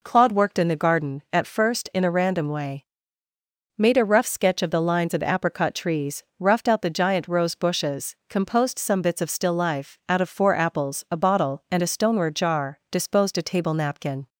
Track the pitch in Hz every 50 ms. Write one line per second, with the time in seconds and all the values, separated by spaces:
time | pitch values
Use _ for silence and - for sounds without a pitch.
0 | _ - - 233 240 247 208 196 202 196 _ - 175 170 160 151 - 165 165 165
1 | 151 143 135 139 _ _ - 175 170 - - - 220 226 240 - - - - 185
2 | 185 175 170 180 180 190 185 170 151 147 147 151 143 139 139 143 _ _ _ _
3 | _ _ _ _ _ _ _ _ _ _ _ _ _ _ _ - 208 226 254 254
4 | 226 196 208 220 247 - - - - 185 185 - 185 165 175 165 165 175 170 175
5 | 170 170 - 160 151 147 180 185 - 170 _ - 175 147 - - - 175 160 151
6 | 143 139 143 - _ _ _ _ 175 190 214 233 _ 240 220 214 - 175 156 -
7 | 180 190 196 180 - - 175 175 170 170 - _ - 175 175 - - 147 139 139
8 | - - - _ _ _ - 202 196 - - 233 254 254 - - - - 202 190
9 | 170 175 170 - 170 156 - - - 180 170 170 175 170 151 139 139 - - _
10 | _ - 185 185 180 - - - 196 196 - - 165 165 _ 156 143 139 139 -
11 | - _ 175 165 190 185 196 196 156 135 135 - _ _ 185 175 175 170 - -
12 | 214 220 226 208 170 160 151 - 185 170 160 151 139 135 143 _ _ _ - 180
13 | - - - 202 202 190 - 180 160 - - 180 170 170 156 160 151 143 139 _
14 | - 147 135 135 135 _ _